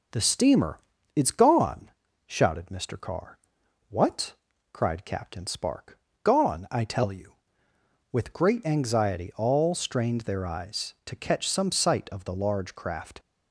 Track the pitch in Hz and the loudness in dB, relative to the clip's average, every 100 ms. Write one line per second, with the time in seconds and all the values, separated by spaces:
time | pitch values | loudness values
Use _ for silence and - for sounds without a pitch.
0 | _ 120 - - 262 247 82 - _ _ | _ -2 0 4 6 6 4 -4 _ _
1 | _ - 135 - 240 330 90 - - _ | _ 0 0 6 6 8 2 -4 -16 _
2 | _ _ _ - 104 80 85 92 - - | _ _ _ 2 2 2 -10 -10 -10 -10
3 | - 87 - - _ _ _ _ _ 104 | -8 -8 -10 -20 _ _ _ _ _ 0
4 | 262 - - _ _ _ _ - 101 82 | 0 0 -10 _ _ _ _ -2 -2 -2
5 | - 92 - 98 90 - 87 - - - | -6 -8 -8 -12 -10 -6 -6 -6 -16 -20
6 | _ _ - 277 269 80 92 123 110 - | _ _ 2 4 2 -2 -4 -4 -2 -2
7 | 104 98 - _ _ _ _ _ _ _ | -2 -4 -16 _ _ _ _ _ _ _
8 | _ 123 - - 180 233 156 151 117 113 | _ -4 -4 0 2 2 0 -2 2 2
9 | 104 90 90 - 113 139 160 175 - 131 | 2 -2 -8 -2 0 2 2 -2 -4 -2
10 | 117 117 110 98 92 82 92 - - _ | 0 -2 -2 -4 -4 -6 -8 -8 -10 _
11 | - - - 175 - - 190 - 180 127 | -16 -14 -4 -2 -2 -2 -2 0 0 0
12 | - 95 95 92 101 101 90 - 90 80 | -2 -10 -8 -2 0 -2 -6 -10 -8 -8
13 | - - _ _ _ | -10 -20 _ _ _